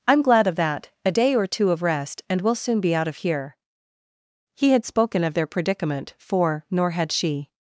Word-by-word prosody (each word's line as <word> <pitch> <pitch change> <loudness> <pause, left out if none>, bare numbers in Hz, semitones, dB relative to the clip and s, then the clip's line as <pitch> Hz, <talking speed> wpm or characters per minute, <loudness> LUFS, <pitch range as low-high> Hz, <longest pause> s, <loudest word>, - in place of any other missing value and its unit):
"I'm 275 +3 +6
glad 235 -6 +5
of 185 - 0
that, 155 -4 -2 0.2
a 190 - +3
day 245 +7 +3
or 210 -4 +2
two 195 -1 +1
of 170 0 -2
rest 155 -5 -2
and 185 -1 0
we'll 230 +3 +2
soon 230 -1 -1
be 175 -4 +1
out 160 0 0
of 155 - -7
here." 145 -5 -4 1.0
He 275 -1 +3
had 250 -3 +3
spoken 225 -6 +1
of 160 -2 -2
their 165 -2 0
predicament 170 -4 -3
for, 165 -6 -1
nor 180 -1 0
had 165 -2 -2
she. 145 -4 -2
180 Hz, 210 wpm, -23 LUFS, 160-220 Hz, 1.0 s, I'm